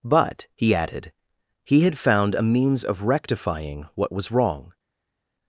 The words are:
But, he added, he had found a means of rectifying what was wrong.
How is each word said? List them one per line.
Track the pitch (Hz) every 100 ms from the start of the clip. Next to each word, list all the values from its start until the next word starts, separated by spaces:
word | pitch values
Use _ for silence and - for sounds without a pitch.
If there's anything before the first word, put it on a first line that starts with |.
But, | 117 156 - - -
he | _ 113
added, | 90 80 64 - _ _ _ _ _
he | - 143
had | 180 151
found | 135 104 101
a | -
means | 113 120 135 135
of | - 90
rectifying | 104 147 - 113 - 80 76 73 78
what | - -
was | 95 -
wrong. | 120 113 73 85 _ _ _ _ _ _ _